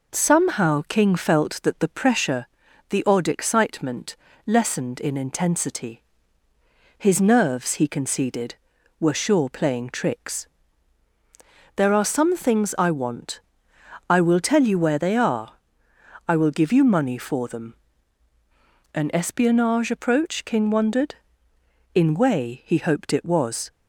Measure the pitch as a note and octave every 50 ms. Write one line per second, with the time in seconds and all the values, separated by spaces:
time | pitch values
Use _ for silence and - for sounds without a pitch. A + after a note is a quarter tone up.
0 | _ _ - - - - D4 E4 F4+ F4+ - - F#3 D#3+ D3+ D3 - _ - A3
1 | G#3 G3 F3+ E3 - - E3+ D3+ D#3 - - - - D#3 - _ E3 D#3 _ -
2 | - C4+ A#3 - - - C3+ B2 A#2+ _ _ _ _ _ _ _ _ _ - G3
3 | - G#3+ G3 G3 D#3 E3 - - - - - A3+ G#3+ - - - - C3 B2 -
4 | - - - _ _ _ _ _ _ - G#3+ A#3 A3+ - - D#3+ B2+ B2 B2 -
5 | - D3 C3+ C#3 C3+ C3 - - F3+ F3 F3 - - C#3+ - - - A#2 A2+ _
6 | _ _ _ _ _ _ _ _ _ _ _ _ _ _ _ _ _ _ _ _
7 | - G3+ F3+ G3 G3 G3+ A#3 B3 G#3 C#3 B2+ B2 - - - - D#3+ D3 - D3+
8 | C3+ - - - C3+ B2 - B2 A#2 A#2+ - _ _ _ _ _ _ _ _ _
9 | E3 D#3 C#3 - - - G#3 F3 C#3 B2 - - - C#3 B2+ A#2+ A#2+ B2 - -
10 | - - - _ _ - - - - _ _ _ _ _ _ _ _ _ _ _
11 | _ _ _ _ _ _ _ _ - _ _ _ _ _ _ - G3 G3+ G3+ G#3
12 | G#3 - - C#4+ D#4 F4 F#4 F4 - C4 A3+ G#3+ G#3 G3 - - F3+ F3 D#3+ C#3
13 | B2+ B2 A#2+ - - - - - _ _ _ _ _ _ _ _ - - - -
14 | _ - F3 F#3 E3+ E3 F3 F3+ F3 - C#4+ D#4 C4 A3+ G3 F3+ E3 D#3 D3 D3
15 | - F3+ G#3 A#3+ A#3+ F3+ B2+ A2+ A2 - - _ _ _ _ _ _ _ _ _
16 | _ - - - _ - E3+ D#3+ D#3 D#3 D3 - D#3 D3+ A#3+ C4+ C#4+ B3+ G3 E3
17 | C#3+ B2+ B2 A#2 - - D3+ B2+ B2 A#2+ - A#2 A2+ A2+ A#2 _ _ _ _ _
18 | _ _ _ _ _ _ _ _ _ _ _ _ _ _ _ _ _ _ - D#3
19 | D3+ C#3+ - E3+ E3+ - _ - A#3+ A#3 A#3 A#3+ A#3 A3+ A3+ A#3 A#3 - A#3 _
20 | - B3 A#3+ C#4+ D#4+ - - - - - - G#3+ G#3+ G#3+ G#3+ A3 A3 A3 G#3+ B3
21 | C#4+ - - _ _ _ _ _ _ _ _ _ _ _ _ _ _ _ _ F3+
22 | E3 D#3 D#3 E3+ B3 C4+ A3 D3+ B2 A#2+ B2 - _ - F3 D3+ - F3 D3 -
23 | - - - C3+ - E3 F3 E3 C3 A2+ A#2 - - - _ _ _